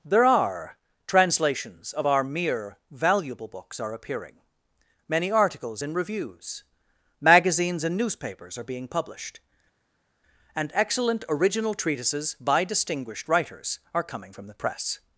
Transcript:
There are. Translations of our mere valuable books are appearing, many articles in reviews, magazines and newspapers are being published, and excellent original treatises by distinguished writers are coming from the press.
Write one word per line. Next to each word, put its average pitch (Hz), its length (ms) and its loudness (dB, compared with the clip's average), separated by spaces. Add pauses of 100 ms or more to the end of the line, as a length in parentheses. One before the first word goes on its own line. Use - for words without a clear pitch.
There 208 220 4
are. 104 520 2 (280)
Translations 156 880 2
of 147 140 -2
our 139 180 4
mere 135 540 -4 (120)
valuable 143 580 0
books - 340 -12
are 110 100 -4
appearing, 110 440 -10 (720)
many 165 220 -2
articles 151 540 0
in 147 120 -6
reviews, 170 680 -6 (580)
magazines 175 640 6
and 165 140 0
newspapers 113 600 -4
are 117 80 -10
being 127 220 -8
published, - 540 -6 (1120)
and 151 200 -4
excellent 226 560 0
original 196 440 0
treatises 147 640 -2
by 143 280 2
distinguished 143 640 -2
writers 139 500 0 (140)
are 170 100 0
coming 98 300 -10
from 101 160 -14
the 104 80 -16
press. - 460 -4 (160)